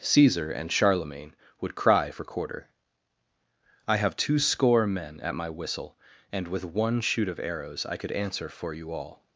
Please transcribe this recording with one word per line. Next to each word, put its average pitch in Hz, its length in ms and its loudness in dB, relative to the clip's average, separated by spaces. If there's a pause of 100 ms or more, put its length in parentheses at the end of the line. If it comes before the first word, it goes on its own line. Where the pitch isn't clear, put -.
"Caesar 90 460 6
and 76 220 -6
Charlemagne 78 640 2 (240)
would 92 160 -6
cry 90 340 4
for - 160 -10
quarter. - 460 -8 (1160)
I 107 120 2
have 104 180 0
two 147 240 0
score 120 480 4
men 82 320 -4
at 78 160 -4
my 85 140 -4
whistle, 78 480 -8 (340)
and 92 160 -2
with 87 160 -4
one 110 380 0
shoot 110 260 0
of 87 120 -6
arrows 73 460 -6
I 85 120 -6
could 90 160 -6
answer 95 360 -4
for 80 280 -8
you 80 180 -8
all." 78 300 -10 (120)